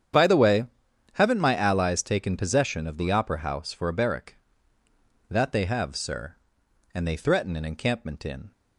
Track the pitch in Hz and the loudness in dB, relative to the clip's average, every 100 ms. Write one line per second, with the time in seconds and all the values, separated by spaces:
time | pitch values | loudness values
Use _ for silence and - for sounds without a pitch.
0 | _ 147 175 180 107 104 123 _ _ _ | _ 4 6 6 6 6 0 _ _ _
1 | _ - 208 240 143 123 101 98 90 90 | _ 0 2 4 2 2 2 2 0 -2
2 | - 104 101 90 90 127 135 - 80 78 | -2 -2 -2 -4 0 0 0 -4 -8 -4
3 | 87 104 110 78 76 71 - - 87 85 | 0 0 -2 -4 -4 -6 -8 -6 -4 -2
4 | 120 69 - _ _ _ _ _ _ _ | -2 -4 -10 _ _ _ _ _ _ _
5 | _ _ _ 98 135 113 92 123 78 - | _ _ _ -2 0 -2 -2 -2 -4 -6
6 | - 65 69 _ _ _ _ _ _ 90 | -6 -8 -8 _ _ _ _ _ _ -4
7 | 85 78 - 180 - 80 78 78 120 120 | -4 -2 0 0 -2 -6 -6 -4 -2 -2
8 | 80 71 - 67 95 _ _ | -6 -10 -10 -10 -16 _ _